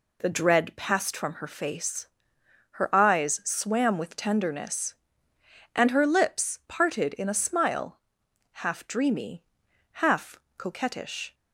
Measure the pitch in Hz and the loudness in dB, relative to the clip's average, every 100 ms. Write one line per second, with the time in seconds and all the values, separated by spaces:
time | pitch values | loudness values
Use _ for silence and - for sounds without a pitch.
0 | _ _ 185 170 170 170 165 - - 196 | _ _ -2 2 4 4 2 -10 0 0
1 | - - 151 - 151 - 147 160 - - | 0 -6 -6 -6 -12 -6 -8 -6 -8 -8
2 | - _ _ _ _ _ _ - - 190 | -14 _ _ _ _ _ _ -4 2 6
3 | 208 175 147 - - - 202 226 247 175 | 6 4 2 -2 -4 -4 -2 2 2 0
4 | 170 - 208 214 180 143 - - - _ | -4 -6 0 0 0 -4 -8 -6 -8 _
5 | _ _ _ _ _ - _ - 240 262 | _ _ _ _ _ -20 _ 2 4 4
6 | 294 349 - - - - - - 339 226 | 4 4 2 0 -6 -6 -14 0 0 2
7 | 147 - 196 208 - 349 285 139 - - | -2 -2 -4 -2 -2 0 0 -2 -6 -12
8 | _ _ _ _ _ - 175 165 - 214 | _ _ _ _ _ -6 -6 -6 -6 -2
9 | 285 175 107 170 _ _ _ _ _ - | 0 0 -4 -12 _ _ _ _ _ -2
10 | 320 185 - - _ - 185 - 254 - | 2 2 -2 -20 _ -10 -10 -6 -6 -6
11 | - - - _ _ | -12 -10 -12 _ _